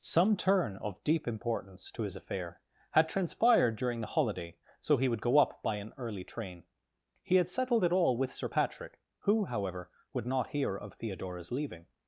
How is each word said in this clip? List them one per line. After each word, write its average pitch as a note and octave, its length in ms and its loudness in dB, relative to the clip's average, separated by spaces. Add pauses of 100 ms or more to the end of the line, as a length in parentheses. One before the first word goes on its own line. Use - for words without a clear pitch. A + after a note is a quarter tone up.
Some G#3 320 4
turn E3 420 2
of - 260 -4
deep D#3 240 2
importance G#2 640 -4
to - 100 -6
his G2 140 -2
affair F2+ 460 -6 (300)
had D#3+ 160 4
transpired F#3 680 2
during A#2+ 260 -2
the G#2+ 60 -4
holiday. F#2 500 -2 (220)
So - 180 2
he C3 100 0
would A#2 140 0
go B2 160 2
up - 240 2
by A2 140 -2
an G#2 200 -8
early A2 280 -6
train. F#2 400 -8 (580)
He - 140 0
had F3+ 120 4
settled B3+ 360 0
it F3 80 2
all D#3+ 260 2
with B2+ 160 -2
Sir - 160 -4
Patrick, - 540 -2 (220)
who, G#3 240 2
however, F#2+ 440 -4 (220)
would A#2 120 -2
not B2+ 260 -2
hear A#2+ 260 0
of G2+ 160 -8
Theodora's F2+ 580 -6
leaving. A2+ 360 -4 (200)